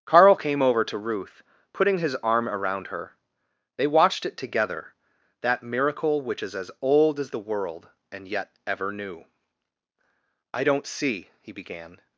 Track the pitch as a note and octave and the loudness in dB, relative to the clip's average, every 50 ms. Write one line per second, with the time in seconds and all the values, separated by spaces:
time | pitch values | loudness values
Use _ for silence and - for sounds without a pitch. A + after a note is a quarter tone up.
0 | _ - - E3+ F#3 G3 F#3+ - - D3+ C#3+ C#3+ C3+ C3 A#2+ A2+ A2 - - G#2 | _ 6 8 10 10 10 8 6 2 -2 0 2 2 4 4 2 0 0 -4 -6
1 | G#2 A2+ A2+ G2 F#2 - _ - _ _ _ _ _ _ - - F#3+ G3+ G3 F3 | -4 -4 -4 -4 -6 -10 _ -20 _ _ _ _ _ _ -2 0 2 2 2 0
2 | E3+ D3 B2+ - - A2+ A2+ A#2 A#2 A2+ G#2 G2 G2 F#2+ F#2+ G2 F#2+ - G2 F2 | -2 -2 -4 -2 0 2 2 2 0 -2 -4 -4 -4 -4 -4 -4 -6 -8 -10 -10
3 | F2 - _ _ _ _ _ _ _ _ _ _ _ _ _ - C3 D3 D3 D#3+ | -10 -12 _ _ _ _ _ _ _ _ _ _ _ _ _ -2 -2 2 4 4
4 | E3+ F#3 - - - - - - C3+ A2+ - A2+ G#2+ F#2 F2 D#2+ - - _ _ | 4 4 2 -4 -6 -8 -8 -8 -12 -4 0 -2 0 0 -4 -10 -10 -14 _ _
5 | _ _ _ _ _ _ _ _ - A#2+ B2 - - A#2+ A#2+ B2 C#3 D3 D3 - | _ _ _ _ _ _ _ _ -2 -2 -2 -2 -4 -6 -2 0 0 -2 -2 -2
6 | - D#3 D3+ D3 C3+ A#2+ G#2 - A2 G2 F#2+ G2 F#2 F2+ - _ - C3 C#3+ D3+ | -2 0 0 0 -2 -4 -6 -6 -6 -8 -6 -8 -8 -10 -10 _ 0 4 6 6
7 | D#3 D#3 D3 C#3+ C#3 B2+ - A#2 G2 G#2+ G#2+ G#2 G2 F2 D#2+ E2+ - - _ _ | 6 4 2 -2 -6 -6 -6 -8 -6 -4 -4 -4 -4 -4 -6 -10 -16 -20 _ _
8 | _ _ - G2 G2 F#2 G2+ G2 F#2 _ _ _ _ G#2 G2 - F#2+ G2 G2+ G2+ | _ _ -14 -14 -10 -6 -6 -6 -6 _ _ _ _ -6 -4 -4 -4 -6 -6 -8
9 | G#2 G2 F2 E2 - _ _ _ _ _ _ _ _ _ _ _ _ _ _ _ | -10 -10 -10 -14 -16 _ _ _ _ _ _ _ _ _ _ _ _ _ _ _
10 | _ _ _ _ _ _ _ _ _ _ - A#2+ C3+ C#3+ C#3 C#3+ C#3+ - - - | _ _ _ _ _ _ _ _ _ _ -6 0 2 2 2 2 -2 -8 -8 -4
11 | D3+ C#3 A2 F2+ - _ _ _ _ - G2 G2+ F#2 - F#2 E2+ E2 E2+ F2 _ | -4 -4 -4 -4 -10 _ _ _ _ -16 -16 -16 -14 -14 -14 -14 -14 -16 -20 _
12 | _ _ _ | _ _ _